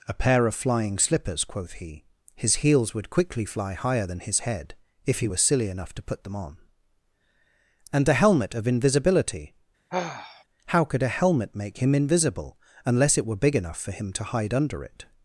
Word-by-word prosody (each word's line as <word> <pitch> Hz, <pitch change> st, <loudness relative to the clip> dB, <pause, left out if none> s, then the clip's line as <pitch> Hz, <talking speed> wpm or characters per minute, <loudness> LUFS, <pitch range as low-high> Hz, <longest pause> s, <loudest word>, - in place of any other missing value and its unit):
"A -, -, -5 dB
pair 125 Hz, -2 st, +3 dB
of 110 Hz, -, -2 dB
flying 110 Hz, -5 st, -1 dB
slippers, 100 Hz, -, +2 dB
quoth 90 Hz, -1 st, -10 dB
he! 80 Hz, -4 st, -16 dB, 0.3 s
His 110 Hz, -4 st, +3 dB
heels 140 Hz, -9 st, +3 dB
would 105 Hz, -3 st, -8 dB
quickly 175 Hz, -11 st, -1 dB
fly 100 Hz, 0 st, -6 dB
higher 120 Hz, +1 st, -2 dB
than 90 Hz, 0 st, -9 dB
his 100 Hz, +3 st, +1 dB
head, -, -, -7 dB, 0.3 s
if -, -, 0 dB
he -, -, -1 dB
were 95 Hz, -5 st, -3 dB
silly 120 Hz, +1 st, +4 dB
enough 95 Hz, -2 st, -10 dB
to -, -, -12 dB
put -, -, -9 dB
them 100 Hz, 0 st, -10 dB
on. 85 Hz, -4 st, -11 dB, 1.3 s
And 140 Hz, -1 st, +2 dB
a 155 Hz, -, +7 dB
helmet 180 Hz, -, +4 dB
of 115 Hz, 0 st, -5 dB
invisibility! 140 Hz, -, +1 dB, 1.1 s
How 170 Hz, -2 st, +3 dB
could 130 Hz, -1 st, -3 dB
a 130 Hz, -, +2 dB
helmet 145 Hz, -, +1 dB
make 100 Hz, +2 st, -9 dB
him 135 Hz, +2 st, +2 dB
invisible, 150 Hz, +1 st, +1 dB, 0.3 s
unless 130 Hz, +4 st, +4 dB
it -, -, 0 dB
were 110 Hz, -1 st, -5 dB
big 140 Hz, +7 st, +3 dB
enough 85 Hz, -1 st, -3 dB
for 100 Hz, -, -7 dB
him 100 Hz, 0 st, -8 dB
to 115 Hz, -, -4 dB
hide 110 Hz, 0 st, -4 dB
under 145 Hz, +2 st, -1 dB
it? -, -, -18 dB
115 Hz, 190 wpm, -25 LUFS, 100-140 Hz, 1.3 s, a